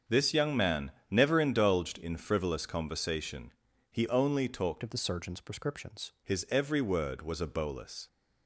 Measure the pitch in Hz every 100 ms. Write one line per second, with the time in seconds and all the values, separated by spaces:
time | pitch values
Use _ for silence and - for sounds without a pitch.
0 | _ 117 143 151 151 135 92 76 69 -
1 | _ 104 143 160 147 113 104 90 82 -
2 | 85 82 - 104 92 78 - 85 78 80
3 | - 80 - 69 60 _ _ _ _ -
4 | 113 123 139 143 127 - 90 78 113 117
5 | - 87 - 90 - - 147 - - -
6 | - _ - 98 - 127 143 151 113 87
7 | 71 65 78 82 80 82 76 65 55 -
8 | - _ _ _